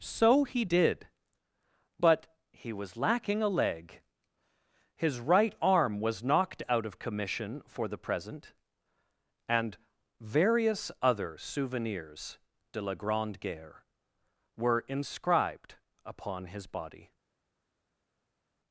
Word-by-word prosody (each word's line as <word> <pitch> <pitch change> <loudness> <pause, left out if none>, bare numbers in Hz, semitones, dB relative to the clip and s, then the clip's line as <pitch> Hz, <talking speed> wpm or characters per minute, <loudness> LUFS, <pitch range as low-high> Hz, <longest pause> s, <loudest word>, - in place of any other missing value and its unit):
So 245 +6 +5
he 245 -3 -1
did. 175 -4 +3 0.9
But 165 -1 +4 0.2
he 115 - -10
was 100 -3 -8
lacking 215 - +1
a 210 - +3
leg, 85 - -2 0.9
his 150 -7 -1
right 185 - +4
arm 155 - +4
was 115 +1 -2
knocked 185 +8 +2
out 120 -2 +1
of 105 - -9
commission 105 -4 -4
for - - -4
the - - -7
present, - - -6 0.9
and 115 -4 +1 0.4
various 210 - +2
other 105 -11 +1
souvenirs 115 - -5 0.3
de 110 - -5
la 100 -1 -3
grande 110 +1 -3
guerre 80 -1 -9 0.7
were 120 0 +1
inscribed 135 +1 -1 0.3
upon 95 -2 -8
his 100 +2 -11
body. - - -10
120 Hz, 105 wpm, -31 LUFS, -, 0.9 s, So